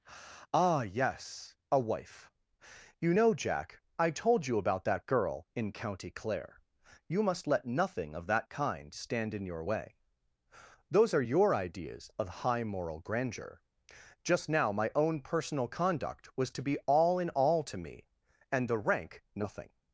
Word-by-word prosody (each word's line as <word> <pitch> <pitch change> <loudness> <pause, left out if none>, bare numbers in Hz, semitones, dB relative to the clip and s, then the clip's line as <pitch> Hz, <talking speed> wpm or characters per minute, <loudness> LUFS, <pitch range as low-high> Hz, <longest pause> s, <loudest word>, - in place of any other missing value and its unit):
"Ah, 170 -5 +5
yes; 100 -7 -3 0.2
a - - +6
wife. - - -5 0.7
You 170 +1 +3
know, 220 +4 +6
Jack, - - -4 0.2
I 165 0 +4
told 215 - +3
you 120 -3 +1
about 95 -2 0
that - - 0
girl - - 0
in 110 -4 -3
County 105 -4 -7
Clare." - - -6 0.5
"You 185 +7 +1
must 180 -6 0
let 140 - +3
nothing 125 - -2
of 85 0 -9
that - - +1
kind 75 +1 -4
stand 110 -5 -3
in 100 -2 -5
your 80 -3 -7
way." - - -4 1.0
"Those 220 -4 +6
are - - +5
your 170 - +5
ideas 90 -4 -7
of - - -5
high 120 -2 +1
moral 90 -7 -5
grandeur! 115 +7 -5 0.6
Just 175 -2 +2
now 155 -8 +3
my 105 +2 0
own 155 0 +2
personal 150 -4 -2
conduct 175 0 -2
was 130 -1 -1
to - - -7
be 140 +1 0
all 165 +6 +6
in 175 -1 -1
all 155 +3 +4
to 105 - -9
me, 85 -2 -12 0.4
and 125 -3 +1
the 115 - +2
rank 105 - -1
nothing. - - -7
130 Hz, 160 wpm, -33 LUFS, 105-165 Hz, 1.0 s, a